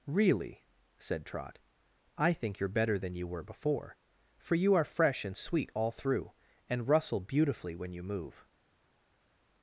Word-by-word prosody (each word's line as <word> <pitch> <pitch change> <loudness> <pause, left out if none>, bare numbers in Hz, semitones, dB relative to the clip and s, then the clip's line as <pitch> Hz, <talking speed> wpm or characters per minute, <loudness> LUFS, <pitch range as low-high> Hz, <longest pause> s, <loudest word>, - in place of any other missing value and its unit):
"Really," 160 - +2 0.3
said - - -4
Trot, - - -8 0.6
"I 170 +4 +5
think 110 - -5
you're 100 - 0
better 110 +1 +2
than 95 -1 -5
you 90 0 -5
were 85 -2 -6
before, - - -3 0.4
for 170 - 0
you 195 +4 +5
are 175 -4 +6
fresh 150 -3 +2
and 95 -2 -6
sweet 165 -4 -1
all 110 +1 +1
through 135 +3 -2 0.3
and 125 -2 -2
rustle 155 -3 +4
beautifully 115 - 0
when 90 +1 -8
you 90 - -9
move." 95 -2 -7
115 Hz, 155 wpm, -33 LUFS, 95-155 Hz, 0.6 s, are